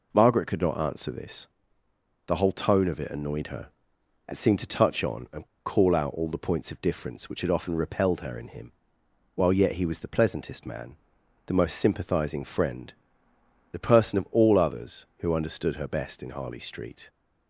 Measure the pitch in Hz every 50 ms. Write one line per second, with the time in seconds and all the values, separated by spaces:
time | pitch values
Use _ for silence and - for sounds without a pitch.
0 | _ _ - 104 110 123 117 113 85 - 107 82 87 80 - 80 80 73 - -
1 | - - - - - - - - - _ _ _ _ _ _ _ _ _ _ _
2 | _ _ _ _ _ - 87 85 98 95 - - - - 104 98 95 90 73 78
3 | 71 - - 73 73 73 73 76 73 - - 58 - - _ _ _ _ _ _
4 | _ _ _ _ _ - - - - 117 104 92 - - - - 117 87 - -
5 | - 69 55 58 62 - - 76 - _ _ _ _ - - 110 95 92 87 80
6 | 73 69 - 80 82 78 78 78 - - 85 78 - - 80 - - 90 78 -
7 | - 71 60 - - - - - - 87 87 82 - 90 85 80 80 - - -
8 | 98 95 87 - - 69 60 58 58 - - 55 57 58 _ _ _ _ _ _
9 | _ _ _ _ _ _ _ - 92 90 95 95 98 - - 87 92 82 80 -
10 | - - - - 117 104 - 78 - - - - - - 57 55 58 62 - _
11 | _ _ _ _ _ _ _ _ _ - 90 92 87 82 - - - 110 - -
12 | 90 - 92 82 76 73 - 71 67 - - - 87 69 60 62 62 - - _
13 | _ _ _ _ _ _ _ _ _ _ _ _ _ _ - 107 - - 120 113
14 | 107 - - 98 90 - - 117 113 110 104 95 85 73 64 58 58 - - -
15 | - _ _ _ - 85 82 80 80 78 - - - 82 69 69 73 69 - 78
16 | 65 - - - - 64 67 71 67 62 60 58 - - - - 57 58 - -
17 | - - _ _ _ _ _ _ _